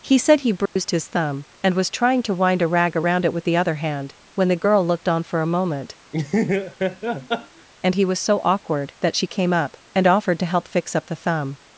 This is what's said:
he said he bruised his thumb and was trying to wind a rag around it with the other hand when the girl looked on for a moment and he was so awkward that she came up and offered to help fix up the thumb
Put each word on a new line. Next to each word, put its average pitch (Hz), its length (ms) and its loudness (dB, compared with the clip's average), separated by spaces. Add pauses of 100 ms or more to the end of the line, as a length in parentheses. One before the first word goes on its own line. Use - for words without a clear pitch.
he 269 140 4
said 302 220 4
he 254 120 0
bruised 185 380 -4
his 165 180 -2
thumb 147 380 -4 (160)
and 185 140 2
was 185 160 -2
trying 254 320 2
to 214 100 -2
wind 185 300 2
a 170 40 2
rag 175 300 2
around 175 260 0
it 160 100 2
with 165 100 -4
the 170 120 2
other 170 200 0
hand 143 400 -6 (180)
when 185 140 2
the 180 80 2
girl 202 300 2
looked 175 220 -2
on 165 140 0
for 165 200 -4
a 165 140 0
moment 170 400 -4 (1900)
and 185 140 2
he 196 80 2
was 185 160 0
so 208 240 0
awkward 156 560 -2
that 165 160 0
she - 120 -2
came 180 260 0
up 160 240 -2 (180)
and 185 100 2
offered 180 340 2
to 180 60 0
help 175 220 -2
fix - 260 -4
up 156 120 -2
the 165 100 -6
thumb 143 420 -4 (200)